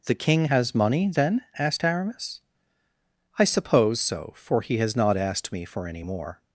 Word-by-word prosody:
"The - - +1
king 160 0 +2
has 130 -5 +1
money, 125 - +2
then?" 185 - +1 0.2
asked 150 +2 -1
Aramis. 180 +8 -2 1.0
"I 215 - +7
suppose 115 - +3
so, 110 - -3
for - - -1
he 115 - -2
has 110 -1 -1
not 105 -3 +3
asked 95 0 -3
me 90 -3 -7
for 90 0 -9
any 85 0 -11
more." 90 0 -9
120 Hz, 175 wpm, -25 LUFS, 100-160 Hz, 1.0 s, I